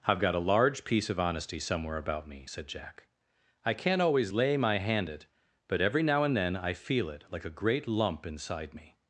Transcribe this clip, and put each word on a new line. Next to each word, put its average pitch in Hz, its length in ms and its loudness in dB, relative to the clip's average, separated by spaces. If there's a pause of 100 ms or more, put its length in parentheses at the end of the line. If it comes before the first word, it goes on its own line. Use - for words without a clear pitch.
"I've 98 120 4
got 92 160 2
a 87 40 2
large 110 440 4
piece 110 260 0
of 92 100 -2
honesty 85 400 -2
somewhere 80 380 -2
about 76 300 -4
me," 69 200 -14
said 78 200 -12
Jack. - 400 -14 (580)
"I 117 80 2
can't 185 280 0
always 135 320 2
lay 131 260 2
my 113 220 2
hand 101 300 0
it, 76 180 -12 (420)
but 90 120 0
every 107 220 4
now 147 220 2
and 143 120 2
then 90 200 2
I 90 180 -2
feel 117 340 -2
it 73 220 -10
like 87 140 -6
a 85 60 -6
great 113 380 -2
lump 104 380 0
inside 78 480 -8
me." 78 220 -18 (140)